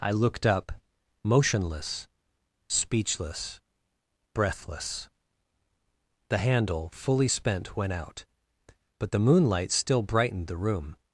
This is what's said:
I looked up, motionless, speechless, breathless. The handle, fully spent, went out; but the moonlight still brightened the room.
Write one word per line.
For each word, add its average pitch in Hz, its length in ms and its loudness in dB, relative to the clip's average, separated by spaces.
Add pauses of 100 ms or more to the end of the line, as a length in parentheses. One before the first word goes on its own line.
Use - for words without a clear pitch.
I 104 80 2
looked 110 360 2
up, 95 240 2 (540)
motionless, 101 800 0 (600)
speechless, - 920 -2 (720)
breathless. - 760 -4 (1200)
The 110 80 2
handle, 98 580 0
fully 135 340 0
spent, 104 520 -2
went 98 160 -2
out; - 320 -10 (760)
but - 140 -4
the 107 60 2
moonlight 110 520 4
still 127 320 0
brightened 104 460 0
the 87 80 -6
room. 87 400 -4 (160)